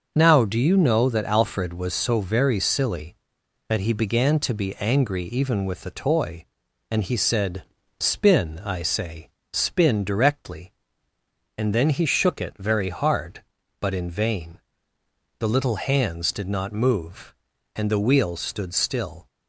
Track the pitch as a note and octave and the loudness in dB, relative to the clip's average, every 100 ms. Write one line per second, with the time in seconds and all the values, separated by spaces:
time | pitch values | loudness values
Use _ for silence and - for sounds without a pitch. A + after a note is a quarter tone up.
0 | _ D3+ E3 D3+ A2 A2+ C#3+ G3 D3+ A2 | _ 4 6 6 4 2 2 4 4 4
1 | B2+ A2+ G2+ G#2+ A2+ - F2+ F2 F2+ - | 2 0 2 2 2 -2 -4 -4 -4 -4
2 | - A#2 F#2 A2+ C3+ G#2 - - C3 E2 | -2 -2 0 0 2 0 -2 -2 -2 -4
3 | E2+ - _ _ _ _ _ A2 G2+ G#2+ | -8 -16 _ _ _ _ _ 0 0 0
4 | G#2+ A#2 C3+ D#3 - G#2+ G2 - G#2+ C#3 | 0 2 2 2 0 -2 -4 -2 0 2
5 | B2+ F#2 F2+ A#2+ C3 A2 F#2+ F#2 F#2 - | 2 -2 -2 -2 0 0 0 -4 -8 -6
6 | C3 D#3+ F#2+ E2+ - _ _ _ _ A2 | 0 0 -2 -8 -18 _ _ _ _ -2
7 | G2 A#2 - A2+ G2 F2 - _ _ _ | 0 -2 0 0 0 -4 -12 _ _ _
8 | - - G3+ D#3+ E2 D#2+ G#2 F2+ E2+ - | -4 2 4 4 2 -6 -6 -4 -4 -4
9 | E2+ D#2+ - _ _ - - - D#3+ G#2+ | -6 -10 -16 _ _ -6 -2 2 4 4
10 | G2 G2+ C3+ - - E2 F2 _ _ _ | 0 2 2 0 -12 -12 -14 _ _ _
11 | _ _ _ _ _ - G#2+ G#2+ D3+ C#3+ | _ _ _ _ _ -2 0 4 2 2
12 | D#3+ - F#3 - F2 - G2 A2 F#2 E2+ | 0 2 0 0 -8 -6 -2 0 -2 -2
13 | D3+ A2 E2 - _ _ _ _ G2 F#2 | 0 0 -4 -16 _ _ _ _ -2 -2
14 | F2 E2+ A2 G2+ E2 E2 _ _ _ _ | -4 -2 -2 -2 -8 -18 _ _ _ _
15 | _ _ _ _ A2 B2 C3 G2+ - C#3 | _ _ _ _ 0 0 0 -2 0 0
16 | G#2+ E2+ E2+ - F#2+ G2 F#2+ G#2 B2+ G#2 | 0 -2 -6 -4 -4 -4 -4 0 0 0
17 | D#2+ - - _ _ _ _ - G#2 G#2 | -4 -14 -20 _ _ _ _ -4 0 0
18 | G#2+ C#3+ F#2 - - - F#2 - - B2+ | 2 2 2 -4 -8 -8 -6 -4 -2 -4
19 | F2+ D#2 - _ | -6 -10 -20 _